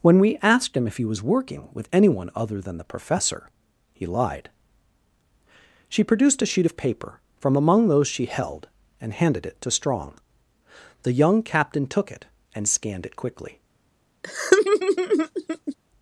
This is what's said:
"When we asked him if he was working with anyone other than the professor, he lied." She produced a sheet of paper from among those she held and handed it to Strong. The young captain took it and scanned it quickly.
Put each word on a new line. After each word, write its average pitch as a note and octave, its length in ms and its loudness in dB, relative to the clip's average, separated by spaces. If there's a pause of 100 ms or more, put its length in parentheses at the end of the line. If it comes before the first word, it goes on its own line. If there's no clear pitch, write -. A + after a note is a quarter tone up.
"When F3 180 8
we G#3 220 2
asked A3+ 340 2
him B2 120 -2
if G#2 100 -8
he B2 80 -2
was G#2+ 160 -6
working G3+ 520 -4
with - 200 -12
anyone E3 420 4
other G#2+ 240 -4
than F2+ 180 -10
the - 160 -14
professor, - 560 -4 (440)
he F#2 140 -10
lied." F2 420 -4 (1400)
She - 140 0
produced C4 380 2
a - 40 2
sheet F#3 200 -2
of - 140 -2
paper - 420 -8 (180)
from C#3 200 0
among F#3 320 4
those D3 180 4
she - 180 -6
held D2+ 440 -8 (320)
and A2+ 120 -8
handed D#3+ 320 -2
it - 160 -12
to B2 100 -6
Strong. F#2+ 460 -4 (840)
The B2+ 100 -2
young E3+ 300 4
captain D3 420 -2
took G3+ 260 -4
it - 160 -20 (280)
and G#2 120 -4
scanned G2 380 -4
it - 120 -14
quickly. - 420 -10 (2500)